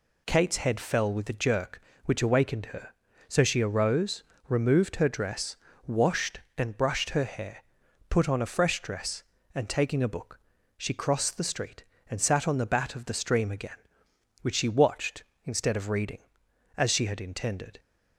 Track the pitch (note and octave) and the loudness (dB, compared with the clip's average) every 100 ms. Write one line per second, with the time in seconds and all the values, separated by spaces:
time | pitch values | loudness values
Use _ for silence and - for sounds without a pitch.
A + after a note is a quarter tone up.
0 | _ _ - D#3+ F3 - C3+ A2 - B2 | _ _ 2 2 2 0 -2 -2 -2 0
1 | G#2+ G#2 G#2 G#2+ C3 G#2 F2+ - _ _ | 0 -2 -4 -2 0 0 -2 -14 _ _
2 | - - A#2 B2+ C3+ A2+ G2 - - _ | -2 0 4 4 2 -2 -8 -12 -14 _
3 | _ _ - - B2+ B2+ A2 G#2+ G#2+ C3 | _ _ 0 2 4 4 2 4 4 2
4 | G3 - _ _ - B2 A#2 D3 F#3+ - | 0 -6 _ _ -2 2 6 6 4 2
5 | D3+ - G2 G#2+ - - - - - A2 | 0 0 -4 -4 -8 -10 -20 -16 -4 2
6 | C#3+ F3 - - - - A#2+ G#2 C#3 - | 4 2 -4 -8 -12 -6 -6 0 0 0
7 | - D3+ C3 - G2+ - _ _ _ _ | -2 -2 -2 -6 -10 -12 _ _ _ _
8 | _ F3 D#3+ B2+ B2 - F3 - - F#2 | _ 2 4 0 0 0 0 0 -8 -8
9 | - - _ _ _ C#3 A2 - C#3+ C#3+ | -8 -10 _ _ _ -8 -2 0 0 0
10 | B2 E2+ - - _ _ _ _ - - | -2 -4 -10 -20 _ _ _ _ -6 -4
11 | - C#3 - - E3+ - G2 - _ _ | 0 0 -2 -4 -6 -6 -10 -12 _ _
12 | _ G#2+ - D3 D#3+ C#3 A2+ A#2+ C3+ B2 | _ -4 2 2 2 0 0 0 -2 -8
13 | A#2+ A2+ - A#2+ G#2 G2+ - - _ _ | -8 -6 0 2 2 -6 -10 -14 _ _
14 | _ _ _ _ C3 - A#2+ A2+ D3 - | _ _ _ _ -4 0 0 4 4 4
15 | - - - _ - A2+ A#2 G#2 G2+ G#2 | -10 -10 -20 _ -8 -2 -2 -2 -2 -2
16 | G#2 - _ _ _ _ _ - C3 - | -2 -8 _ _ _ _ _ -2 0 2
17 | G#2+ G2+ F#2 F#2 A#2+ F#2+ G2 - _ _ | 0 -4 -8 -6 -6 -6 -10 -16 _ _
18 | _ | _